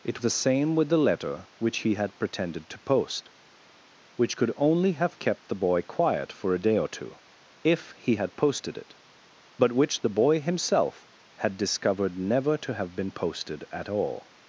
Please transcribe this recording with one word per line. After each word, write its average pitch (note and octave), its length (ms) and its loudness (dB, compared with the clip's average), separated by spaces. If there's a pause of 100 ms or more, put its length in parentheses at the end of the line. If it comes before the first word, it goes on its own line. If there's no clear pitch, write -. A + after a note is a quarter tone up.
It - 180 -4
the A#2 100 0
same C#3+ 460 2
with D#3 140 2
the E3 80 4
letter F2+ 500 0 (100)
which A2+ 220 -2
he G#2+ 160 0
had G2+ 220 -4
pretended F2 520 -4
to - 100 -14
post, - 500 -2 (840)
which A#2+ 200 0
could A2+ 200 2
only E3+ 380 2
have E3 260 -2
kept - 280 -2
the G#2+ 80 -2
boy F2+ 260 2
quiet G#2 500 -2
for F#2 220 -2
a F2+ 60 0
day G#2+ 180 4
or D#2 100 0
two, - 300 -12 (460)
if E3 340 2
he A#2 180 2
had G2+ 220 -2
posted - 420 -2
it, - 180 -16 (600)
but A#2+ 140 4
which C3+ 300 2
the A#2 80 2
boy C3 300 4
himself D3+ 680 0 (280)
had G2 200 -2
discovered F#2+ 640 -2
never C3 400 0
to - 160 -6
have F#2 220 -6
been F#2+ 160 -4
posted D#2 600 -6
at F2 160 -8
all. F#2 420 -4 (180)